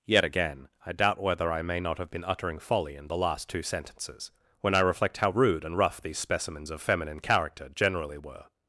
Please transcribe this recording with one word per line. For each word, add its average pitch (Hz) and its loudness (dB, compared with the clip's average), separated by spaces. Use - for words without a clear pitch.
Yet 104 6
again 76 -2
I 92 -8
doubt 101 2
whether 87 2
I 82 0
may 87 -2
not 85 -2
have 87 -8
been 87 -8
uttering 90 -4
folly 80 -2
in 71 -14
the 80 -2
last 85 -2
two 85 -4
sentences, - -8
when 98 2
I 95 6
reflect 92 2
how 101 4
rude 98 2
and 82 -4
rough 92 2
these 80 -8
specimens 76 -4
of 78 -10
feminine 78 -2
character 80 0
generally 80 0
were. 71 -16